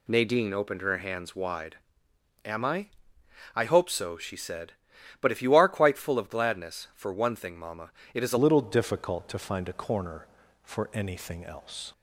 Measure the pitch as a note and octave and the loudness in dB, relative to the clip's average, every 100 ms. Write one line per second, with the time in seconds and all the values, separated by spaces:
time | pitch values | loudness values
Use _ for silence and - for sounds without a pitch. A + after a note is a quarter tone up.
0 | - A#2 A2+ B2 G#2+ G2 G2+ F#2+ F#2+ F#2 | 2 2 4 2 0 -2 -2 -2 -2 -2
1 | F#2+ F#2 E2+ F#2+ F#2 E2+ D#2+ - _ _ | -4 -8 -8 -6 -4 -4 -8 -16 _ _
2 | _ _ _ _ G#2+ A2 B2+ F3 G#3 - | _ _ _ _ -8 -4 -2 -4 -8 -20
3 | - _ _ - - - A2+ E3+ F3 - | -20 _ _ -20 -8 -4 6 6 6 -4
4 | F2+ E2+ - F#2+ - E2+ E2+ _ _ - | -6 -8 -10 -10 -10 -10 -12 _ _ -20
5 | - - B2+ A2+ B2+ D3+ F#3 - D3+ C#3 | -20 -2 -2 0 6 8 8 6 4 4
6 | - B2+ G2 A2+ A#2 G2 E2 - - _ | -2 -2 -2 -2 0 -2 -8 -14 -16 _
7 | G#2 F#2+ A#2+ A2 F#2 E2+ E2 E2 D#2+ _ | -8 0 -2 -2 -10 -10 -12 -12 -16 _
8 | - A#2+ B2 B2 D3+ D3+ G#2+ A#2+ - G2 | -8 -4 0 4 6 6 4 0 2 -4
9 | - F2 - G2+ - F#2+ F2+ - - G#2+ | -4 -6 -6 -10 -4 -4 -4 -8 -2 -2
10 | F2+ D#2 - _ _ _ - - G#2+ A2 | -2 -10 -16 _ _ _ -10 -6 -4 -4
11 | G2 F2+ - F2 F2 C#2 - - - _ | -4 -6 -10 -10 -10 -14 -14 -14 -14 _